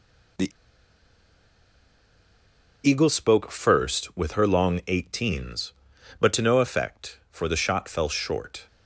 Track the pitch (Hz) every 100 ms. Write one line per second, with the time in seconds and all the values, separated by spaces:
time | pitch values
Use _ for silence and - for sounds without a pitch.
0 | _ _ _ - 190 _ _ _ _ _
1 | _ _ _ _ _ _ _ _ _ _
2 | _ _ _ _ _ _ _ _ 143 135
3 | 156 - - 110 - - - 80 64 -
4 | - - 80 - 104 92 92 87 - 92
5 | - - 120 71 62 58 - _ _ _
6 | - - 110 - 113 127 123 - 60 _
7 | - - _ - 82 80 - 92 - -
8 | 76 - - 73 - - - _